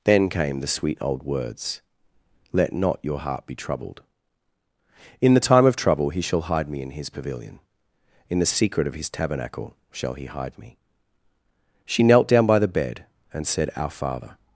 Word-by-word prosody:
Then 100 -2 +5
came 75 -6 -3
the 70 - -7
sweet 75 +2 0
old 65 -2 -4
words, 70 -3 -5 0.7
"Let - - +1
not - - -1
your 75 0 -4
heart 70 -2 -7
be - - -11
troubled." - - -9 1.2
"In 130 0 +7
the 130 - +5
time 125 +1 +8
of 130 - +5
trouble 75 -1 +1
he 90 +5 -4
shall 85 -1 -2
hide 80 -2 -1
me 70 -2 -7
in 65 0 -10
his 75 0 -8
pavilion; 65 -4 -10 0.7
in 90 - -1
the 85 - +2
secret - - +2
of - - -8
his - - -4
tabernacle 60 -2 -6 0.2
shall 65 -1 -6
he 70 -1 -12
hide 65 -1 -9
me." - - -21 1.1
She - - +1
knelt 120 +1 +8
down 120 -2 +6
by 110 0 +6
the 105 0 +3
bed 65 -9 -4 0.3
and 75 0 -7
said - - +2
"Our - - -5
Father." 65 -3 -8
75 Hz, 180 wpm, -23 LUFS, 70-95 Hz, 1.2 s, time